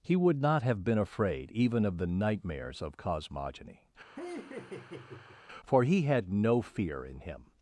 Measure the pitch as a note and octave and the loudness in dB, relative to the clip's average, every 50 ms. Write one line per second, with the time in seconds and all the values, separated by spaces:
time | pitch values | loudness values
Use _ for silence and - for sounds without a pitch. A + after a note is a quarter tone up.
0 | _ - F3 F#3 F3+ F3 D#3+ C#3 C#3+ D3 D#3 D3+ A2+ B2+ A#2 G2+ F2+ A2+ A2+ G#2+ | _ 2 2 4 6 4 4 4 4 2 2 4 2 2 0 2 2 2 2 2
1 | G2+ - - - A2 F#2+ D2+ C2+ C2 - - A2 B2 A#2+ A#2 A#2 G#2+ G2+ F2+ E2 | 2 0 0 0 0 2 0 -2 -6 -6 0 2 2 4 4 4 2 2 2 0
2 | F#2 F2 F2 F#2+ G#2+ G#2+ G#2+ F#2+ - F2 D2+ C2+ B1 B1+ - - - D2 C#2+ - | 0 0 2 2 2 2 0 0 -4 -6 -6 -6 -8 -10 -8 -8 -8 -10 -10 -6
3 | - F#2+ E2+ D2+ D2 - C#2+ C#2+ C#2 C#2 - - - - - _ _ _ _ - | -4 -2 -2 -2 -4 -8 -8 -6 -6 -8 -8 -10 -18 -18 -20 _ _ _ _ -20
4 | - - - C#4 F4 F4 F4 C#4 - - C4 A#3 - - G3+ C#3 - - F3 - | -20 -18 -14 -12 -10 -10 -10 -10 -12 -12 -14 -14 -14 -12 -14 -16 -14 -14 -16 -16
5 | - - - - - - - - - - - - - - C3+ C3 B2 C3 F#3 G3 | -14 -16 -18 -18 -18 -20 -20 -20 -20 -20 -20 -18 -2 2 4 4 6 6 4 2
6 | D3+ C#3+ C#3 B2 G2+ F2+ G2 G#2 G#2 A2+ A#2+ B2 G#2+ - - - G2+ D#2+ D2 C2 | 4 4 2 2 2 0 0 2 4 4 4 2 0 -2 -4 -4 -2 -2 -4 -6
7 | B1+ C2 C2+ C2 - F2 C#2+ A#1+ A#1+ _ _ _ | -8 -10 -14 -12 -12 -12 -12 -14 -16 _ _ _